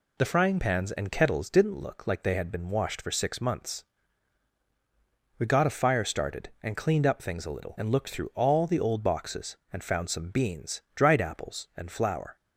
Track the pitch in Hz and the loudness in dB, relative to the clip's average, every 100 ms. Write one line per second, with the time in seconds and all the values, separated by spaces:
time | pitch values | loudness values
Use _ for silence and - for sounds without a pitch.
0 | _ _ 131 175 190 190 107 92 95 - | _ _ 2 4 4 2 2 2 0 -4
1 | 101 - 160 73 - 175 208 69 - - | -4 2 2 2 4 4 4 -2 -8 -6
2 | - 95 101 92 87 90 87 104 92 - | -4 0 0 0 -2 -6 -2 -2 -2 -4
3 | - - 95 - 123 87 - - _ _ | -4 -2 -2 -2 -4 -4 -8 -12 _ _
4 | _ _ _ _ _ _ _ _ _ _ | _ _ _ _ _ _ _ _ _ _
5 | _ _ _ _ 113 135 151 - 127 127 | _ _ _ _ 2 4 4 2 2 2
6 | 101 - 71 - - - 113 104 - 156 | 0 -2 -4 -6 -14 -10 -8 -2 2 4
7 | 139 - - 85 82 71 - - 110 135 | 4 0 -6 -6 -6 -8 -10 -6 0 0
8 | - - 85 - 127 151 160 175 113 110 | 0 -6 -6 0 2 4 2 0 0 2
9 | 104 80 - - - - _ 92 - 87 | 2 0 -2 -10 -10 -16 _ -12 -2 -2
10 | 87 - 85 131 120 80 - - _ - | -2 -6 -2 -2 -2 -4 -10 -12 _ 2
11 | 143 151 82 - - - - - 87 - | 4 4 2 -6 -10 -10 -12 -10 -10 -2
12 | 110 80 50 - _ | -2 -2 -8 -16 _